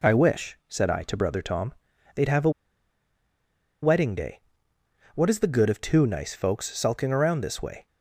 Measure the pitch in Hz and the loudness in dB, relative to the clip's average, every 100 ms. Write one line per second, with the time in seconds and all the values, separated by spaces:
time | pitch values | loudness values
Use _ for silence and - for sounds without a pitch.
0 | - 113 160 - - - _ - 92 85 | 4 6 4 2 -10 -16 _ -2 0 0
1 | 85 98 92 95 - 87 107 - _ _ | -4 -2 -2 -2 -4 -4 -6 -10 _ _
2 | _ - 139 143 156 - _ _ _ _ | _ -2 0 2 0 -2 _ _ _ _
3 | _ _ _ _ _ _ _ _ 151 170 | _ _ _ _ _ _ _ _ 2 2
4 | 139 90 80 - _ _ _ _ _ _ | 2 -4 -8 -12 _ _ _ _ _ _
5 | _ - 175 214 190 123 104 107 - 156 | _ -2 0 2 0 2 2 0 2 4
6 | 131 82 73 - 95 104 - - 113 120 | 4 0 -8 -4 -2 -2 -6 -4 -2 -2
7 | 135 135 156 160 - - - - _ _ | -2 0 0 0 -4 -8 -10 -12 _ _